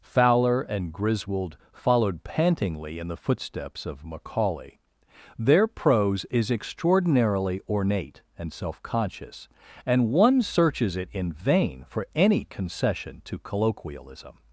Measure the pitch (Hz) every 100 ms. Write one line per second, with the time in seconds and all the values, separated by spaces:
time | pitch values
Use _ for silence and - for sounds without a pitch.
0 | _ - 123 123 123 123 - 107 87 82
1 | 107 110 - 98 90 - _ - - 120
2 | 104 87 - - 170 175 95 78 78 82
3 | 85 85 - 127 - 82 69 - - 69
4 | 78 78 - - 104 76 67 _ _ _
5 | _ - - - 117 165 220 - 151 117
6 | 101 98 - 120 110 117 - - 170 185
7 | 175 135 113 98 95 92 - 104 98 101
8 | 71 - _ - 85 - 85 - - 117
9 | 104 - 62 - - _ - - - 127
10 | 113 143 233 262 220 - 165 - 107 90
11 | 90 101 90 76 101 180 113 65 - -
12 | - - 202 170 - - 90 - 85 -
13 | - 69 - 87 - 101 113 104 76 69
14 | 67 65 65 - _